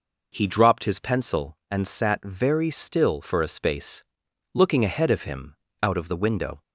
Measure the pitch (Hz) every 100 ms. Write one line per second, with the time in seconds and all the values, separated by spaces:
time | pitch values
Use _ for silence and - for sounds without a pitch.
0 | _ _ _ - 101 107 117 117 - 95
1 | - 127 - 80 73 - _ 98 95 -
2 | 107 104 98 92 131 156 165 - - 170
3 | 131 76 - 87 78 - 82 71 - -
4 | _ _ _ _ _ - 185 143 104 -
5 | 160 104 - 69 67 _ _ _ 104 90
6 | 80 87 107 104 71 69 _